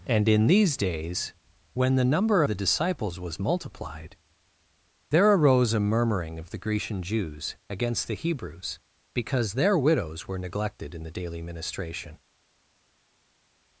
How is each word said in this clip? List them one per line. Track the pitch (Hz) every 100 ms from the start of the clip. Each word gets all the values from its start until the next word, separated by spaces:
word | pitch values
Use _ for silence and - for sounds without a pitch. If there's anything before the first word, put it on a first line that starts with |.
AND | - 110 107
in | 107 113
these | 202 196 -
days, | 95 80 80 - - _ _ _ _
when | 123 127
the | 131
number | 127 156 220 202 135
the |
disciples | 101 98 - 175 180 104 87
was | 87 -
multiplied, | 101 180 - - 78 78 80 - _ _ _ _ _ _ _ _ _
there | 160 208
arose | 196 147 127 120
a | 110
murmuring | 104 110 120 101 80 80
of | 82
the | 87
Grecian | 107 107 - 98
Jews | 87 110 85 76 - - _
against | 101 120 117 -
the |
Hebrews, | 110 170 151 82 87 - - _ _ _
because | 123 113 131 110
their | 104 175 185
widows | 143 147 82 82 -
were | 95
neglected | 90 101 107 - 73
in | 80
the | 80
daily | 82 87 82
ministration. | 82 82 - - 82 80 - 78 _ _ _ _ _ _ _ _ _ _ _ _ _ _ _ _